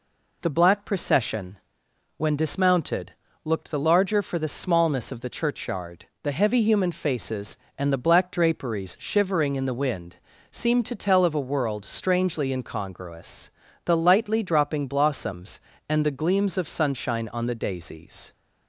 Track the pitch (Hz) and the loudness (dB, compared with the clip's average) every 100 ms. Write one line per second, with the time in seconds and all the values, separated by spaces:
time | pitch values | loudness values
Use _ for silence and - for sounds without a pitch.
0 | _ _ _ _ 165 143 175 202 - 190 | _ _ _ _ -2 4 4 4 -2 -4
1 | - 147 - 107 90 98 _ _ _ _ | 2 2 2 -6 -6 -14 _ _ _ _
2 | _ _ 151 143 156 - 185 180 - 104 | _ _ -2 0 -2 2 4 4 2 -4
3 | 87 _ _ _ 156 160 - 147 156 175 | -6 _ _ _ -2 -2 -2 0 4 4
4 | 190 214 202 170 151 - - 170 165 135 | 4 0 0 -4 -4 -4 0 4 4 0
5 | - 120 123 - 151 - - 98 87 87 | -4 -6 -6 -4 -4 -4 -6 -4 -6 -12
6 | - _ 143 135 208 240 214 214 180 - | -20 _ -6 0 2 4 4 2 2 0
7 | 151 123 - 107 104 - _ - 143 135 | -2 -2 -2 -6 -6 -14 _ -2 0 2
8 | 143 170 180 - 165 160 127 107 95 - | 4 4 2 0 2 2 -4 -4 -6 -10
9 | - 208 185 185 143 135 131 120 139 95 | -2 0 0 0 0 0 -2 -2 -2 -2
10 | 87 - _ _ _ - 233 247 - 240 | -8 -18 _ _ _ -4 0 0 0 -4
11 | 202 185 175 147 127 143 117 107 - - | 2 4 4 0 -2 -2 -2 -4 -8 -4
12 | - 180 185 160 135 131 123 113 98 92 | 0 2 2 0 -2 -2 -4 -6 -6 -8
13 | 87 82 - - - _ _ _ - 165 | -10 -10 -14 -16 -18 _ _ _ 0 2
14 | 165 196 220 226 190 160 147 151 139 139 | 4 4 2 -2 2 2 2 -2 -2 2
15 | 151 143 107 90 92 - _ _ - 151 | 2 0 -6 -8 -12 -16 _ _ -2 0
16 | 147 135 160 196 202 185 170 - 147 135 | 2 0 0 2 0 -2 -6 -2 -2 0
17 | - 117 113 120 120 117 113 90 - 80 | -2 -4 -4 -4 -2 -2 -4 -4 -8 -14
18 | 87 - - _ _ _ | -14 -16 -16 _ _ _